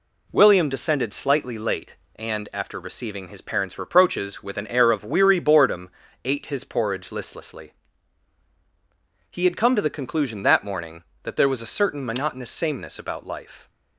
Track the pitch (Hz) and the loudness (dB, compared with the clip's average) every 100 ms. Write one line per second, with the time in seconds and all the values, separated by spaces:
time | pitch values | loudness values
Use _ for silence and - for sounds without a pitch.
0 | _ _ _ 165 208 196 151 131 - 147 | _ _ _ 6 8 8 2 -2 0 0
1 | 113 - 135 147 123 110 110 90 78 - | 0 -2 0 0 0 -4 -2 -2 -6 -20
2 | _ - 113 107 104 101 98 98 90 - | _ -10 -4 -4 -4 -6 -6 -8 -8 -6
3 | 113 98 90 98 - 107 95 - 92 180 | -6 -6 -10 -12 -6 -4 -4 -6 2 4
4 | 185 - 101 - 98 98 107 123 120 107 | 4 0 -6 -6 -6 -6 -2 4 4 4
5 | 104 160 196 185 139 156 127 90 90 _ | 0 2 4 4 4 6 6 0 -8 _
6 | _ _ 127 143 - 135 - 123 107 95 | _ _ -4 -4 -4 -8 -4 -2 0 -2
7 | - 107 - - - 82 78 _ _ _ | -4 -8 -8 -12 -14 -14 -16 _ _ _
8 | _ _ _ _ _ _ _ _ _ _ | _ _ _ _ _ _ _ _ _ _
9 | _ _ _ - 180 - 240 240 156 - | _ _ _ 0 0 4 2 4 0 -2
10 | 127 160 135 107 120 156 104 95 82 85 | -2 0 0 0 2 2 2 -4 -6 -12
11 | _ _ - 127 139 127 117 - 202 147 | _ _ -6 2 2 2 -4 0 0 0
12 | 127 120 147 131 123 - 160 127 78 - | -4 -2 -2 -4 -10 -2 -2 -2 -6 -8
13 | 92 82 90 80 80 - - _ _ | -6 -6 -6 -8 -8 -20 -20 _ _